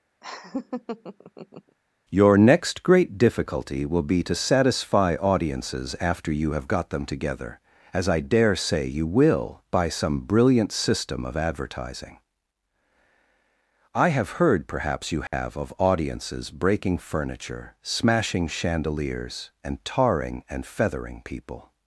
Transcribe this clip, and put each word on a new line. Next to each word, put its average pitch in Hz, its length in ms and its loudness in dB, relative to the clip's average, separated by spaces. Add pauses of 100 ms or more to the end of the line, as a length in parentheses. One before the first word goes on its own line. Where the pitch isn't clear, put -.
(2000)
"Your 101 280 8
next 120 440 6
great 180 360 4
difficulty 73 640 0
will 80 180 0
be 85 220 2
to 90 100 -2
satisfy 117 800 2
audiences 73 840 -2
after 85 320 -2
you 76 200 0
have 71 140 -4
got 90 220 -2
them 71 160 -6
together, 65 560 -8 (320)
as 90 160 -2
I 82 140 2
dare 107 340 4
say 73 300 -2
you 73 200 -2
will, 92 640 2
by 87 200 0
some 73 300 -2
brilliant 113 520 4
system - 540 -4
of 64 100 -8
advertising. 69 840 -6 (1800)
I 135 160 4
have 131 280 -2
heard 117 300 2
perhaps 69 440 -4
you 76 100 -2
have 64 360 -6
of 71 200 -8
audiences 71 720 0
breaking 92 480 0
furniture, 64 840 -8
smashing 107 680 0
chandeliers, 76 1000 -4 (120)
and 69 220 -8
tarring 71 640 -2
and 65 180 -8
feathering 62 600 -4
people." - 460 -14 (140)